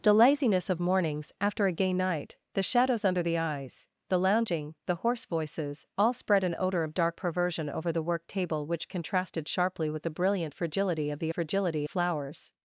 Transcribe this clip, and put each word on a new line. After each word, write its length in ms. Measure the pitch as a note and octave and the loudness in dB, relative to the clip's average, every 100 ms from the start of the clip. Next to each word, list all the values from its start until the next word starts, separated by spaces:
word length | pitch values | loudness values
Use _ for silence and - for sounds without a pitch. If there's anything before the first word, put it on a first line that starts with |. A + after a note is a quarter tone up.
The 120 | G#3+ | 6
laziness 560 | G#3+ B3 C#4+ B3 F#3 - | 6 6 6 2 2 0
of 80 | E3 | 0
mornings 520 | F3 F#3+ E3 D3+ D3+ _ | 2 2 0 -4 -8 _
after 280 | G3+ - G3 | -4 0 0
a 40 | |
gay 220 | E3 F#3 | 2 0
night, 440 | F#3 F#3 D#3+ - - _ | 2 0 -2 -6 -16 _
the 80 | - | -2
shadows 420 | - A#3+ B3+ A#3 | 2 2 2 2
under 160 | F#3+ F3+ | 2 2
the 160 | E3+ E3 | 0 0
eyes, 500 | E3 C#3+ C#3 - - _ _ | 0 -4 -6 -12 -20 _ _
the 80 | F3+ | 2
lounging, 560 | F#3 A3 A3+ E3 D3 - - | 4 2 2 -2 -4 -8 -4
the 80 | |
hoarse 320 | E3+ A#3 A#3+ - | -2 0 -2 -2
voices, 580 | E3 D#3 - D3 D3+ - | -4 -2 -4 -4 -6 -10
all 160 | - A3 | 0 0
spread 320 | B3 - G3+ | 0 2 2
an 120 | F3+ E3+ | 2 0
odor 260 | F#3 F#3 | 0 0
of 120 | D#3+ | 0
dark 240 | D#3 E3+ - | 0 0 0
perversion 520 | F3 E3 F3 E3+ D3+ | -4 0 0 0 -4
over 220 | - E3+ | -2 -2
the 120 | E3 | -2
work 260 | D#3+ E3+ - | -2 -4 -4
table 360 | G3 F3 D#3 | -4 -2 -2
which 240 | D3 E3 - | -2 -4 -2
contrasted 600 | F3+ E3 F#3 F3+ E3+ D#3 | -6 -2 -2 -2 -6 -4
sharply 420 | - F#3 - D#3 | 0 0 0 -2
with 140 | D3+ | -2
the 120 | E3+ D#3 | -4 0
brilliant 380 | F#3 G3+ D#3+ | 0 0 -4
fragility 560 | - E3 F#3+ G3 D#3 D3 | -4 -2 0 0 0 -2
of 80 | D3 | -2
the 140 | D#3+ | -2
fragility 560 | E3 D#3+ F#3+ F#3+ D#3 | -2 0 0 0 -2
flowers. 680 | D3 F#3 F3 D#3 C#3 D#3 - _ _ | -2 -2 0 -2 -4 -8 -14 _ _